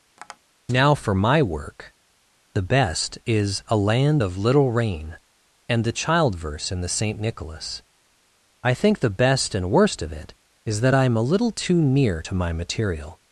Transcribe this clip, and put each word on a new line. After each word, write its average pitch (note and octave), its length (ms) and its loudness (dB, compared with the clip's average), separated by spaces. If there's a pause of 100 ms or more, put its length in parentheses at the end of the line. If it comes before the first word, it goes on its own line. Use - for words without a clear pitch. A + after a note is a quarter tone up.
(680)
Now C3+ 260 4
for G#2 200 -2
my A#2+ 280 4
work D#2 500 -6 (640)
the G2+ 80 0
best G2+ 640 -2
is G#2 400 -2
"A A2+ 100 0
Land B2 460 2
of F#2 180 -2
Little B2+ 340 2
Rain," F2 460 -4 (500)
and A#2 160 0
the A2+ 80 0
child D#3 440 0
verse D#2 360 -8
in F2+ 100 -4
the F2 60 -6
Saint G#2+ 320 -4
Nicholas. D#2+ 640 -8 (800)
I B2+ 140 0
think G#3 240 2
the A#2+ 100 2
best B2+ 460 0
and F2+ 160 -2
worst F#3 320 2
of D#2 80 -8
it - 240 -14 (280)
is G#2+ 180 -4
that C3 140 4
I C3+ 120 4
am A#2+ 100 4
a A2 60 2
little G3+ 300 0
too - 280 0
near C3 420 2
to - 120 -8
my F2 200 0
material. E2 680 -4 (120)